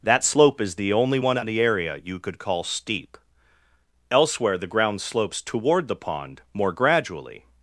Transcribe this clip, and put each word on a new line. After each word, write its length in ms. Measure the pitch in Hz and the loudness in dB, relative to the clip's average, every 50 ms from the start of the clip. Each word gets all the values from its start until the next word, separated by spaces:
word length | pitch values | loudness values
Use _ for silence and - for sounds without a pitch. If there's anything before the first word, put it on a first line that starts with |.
| - | 4
"That 200 | 107 117 131 - | 4 2 4 2
slope 360 | - - 147 151 147 143 - | 2 6 6 6 6 6 2
is 160 | 107 98 87 | -4 -4 -4
the 160 | - 101 98 | -4 -2 0
only 280 | 101 110 123 131 135 | 2 2 2 2 0
one 200 | 135 127 127 127 | 0 0 0 0
in 80 | 123 117 | 0 -2
the 160 | 113 110 110 | -2 0 0
area 400 | 117 117 110 95 85 80 76 69 | 2 2 2 0 -2 -4 -6 -8
you 200 | 76 90 92 90 | -8 -10 -10 -8
could 180 | - 98 90 _ | -8 -10 -10 _
call 240 | - 104 92 85 | -4 -4 -2 -2
steep. 540 | 85 - - - _ - 110 87 - _ - - _ _ _ _ _ _ _ _ _ _ _ _ _ _ _ _ _ _ | -2 -6 -8 -8 _ -6 -6 -6 -8 _ -20 -20 _ _ _ _ _ _ _ _ _ _ _ _ _ _ _ _ _ _
Elsewhere 440 | 123 135 156 - - - 120 104 95 | 4 4 4 4 0 0 0 0 0
the 140 | 90 98 85 | 0 -4 -2
ground 300 | - 110 110 107 104 95 | 0 2 2 2 0 -4
slopes 400 | - - - 117 107 92 - - | -8 -4 -2 -2 -2 -2 -4 -10
toward 480 | - - - 117 107 139 165 185 165 113 | -10 -6 -6 -2 2 2 2 2 0 -4
the 80 | 101 | -8
pond 440 | - - - 80 73 69 67 67 - _ _ _ | -6 -6 -6 -6 -6 -8 -12 -16 -20 _ _ _
more 160 | 101 101 95 | -2 -2 -2
gradually." 720 | 85 - 123 143 170 165 - - 90 76 65 62 57 - _ _ _ _ | -2 -2 0 0 0 0 0 -4 -12 -12 -12 -16 -20 -20 _ _ _ _